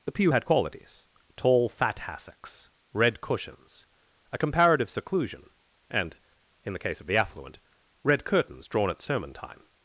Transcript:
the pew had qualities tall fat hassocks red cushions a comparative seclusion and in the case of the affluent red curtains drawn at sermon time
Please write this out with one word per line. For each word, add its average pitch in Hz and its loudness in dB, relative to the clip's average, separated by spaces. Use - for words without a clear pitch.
the - -6
pew 190 2
had 131 2
qualities - -2
tall 123 4
fat - -2
hassocks - -14
red 110 2
cushions - -8
a 135 -8
comparative 151 4
seclusion 113 -4
and 87 -4
in 101 -6
the 87 -10
case 85 -4
of 73 -16
the 92 0
affluent 76 -2
red 139 0
curtains - -2
drawn 104 0
at 80 -6
sermon 90 -6
time - -16